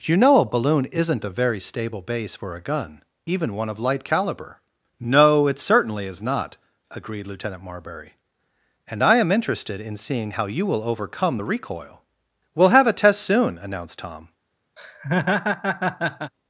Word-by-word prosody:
You 165 Hz, +2 st, +2 dB
know 270 Hz, +5 st, +7 dB
a -, -, +3 dB
balloon 135 Hz, +3 st, +1 dB
isn't 165 Hz, +2 st, -2 dB
a 105 Hz, -, -5 dB
very 115 Hz, +2 st, -1 dB
stable 115 Hz, +2 st, -6 dB
base 115 Hz, +1 st, -5 dB
for 90 Hz, -3 st, -9 dB
a 85 Hz, -, -13 dB
gun, 115 Hz, -, -6 dB, 0.2 s
even 170 Hz, -, -3 dB
one 110 Hz, +1 st, -4 dB
of 110 Hz, -1 st, -7 dB
light 130 Hz, +3 st, -2 dB
caliber." -, -, -3 dB, 0.4 s
"No, 145 Hz, +4 st, +5 dB
it 140 Hz, -, -1 dB
certainly 105 Hz, -3 st, +2 dB
is 95 Hz, -3 st, -11 dB
not," -, -, -4 dB, 0.3 s
agreed 105 Hz, -2 st, -11 dB
Lieutenant 95 Hz, -2 st, -9 dB
Marbury, 90 Hz, -2 st, -14 dB, 0.7 s
"and 110 Hz, -, -4 dB
I 220 Hz, +2 st, +7 dB
am 220 Hz, -8 st, +2 dB
interested 190 Hz, -, -2 dB
in 105 Hz, -1 st, -10 dB
seeing 110 Hz, -1 st, -5 dB
how 105 Hz, +1 st, -3 dB
you 170 Hz, -, -3 dB
will 110 Hz, -, -2 dB
overcome 110 Hz, -5 st, -3 dB
the -, -, -6 dB
recoil." -, -, -7 dB, 0.5 s
"We'll 185 Hz, +9 st, +6 dB
have 265 Hz, -2 st, +8 dB
a 230 Hz, -, +4 dB
test 205 Hz, 0 st, +5 dB
soon," 210 Hz, -, +2 dB
announced 85 Hz, -3 st, -10 dB
Tom. 80 Hz, -2 st, -13 dB
115 Hz, 160 wpm, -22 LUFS, 100-155 Hz, 0.7 s, have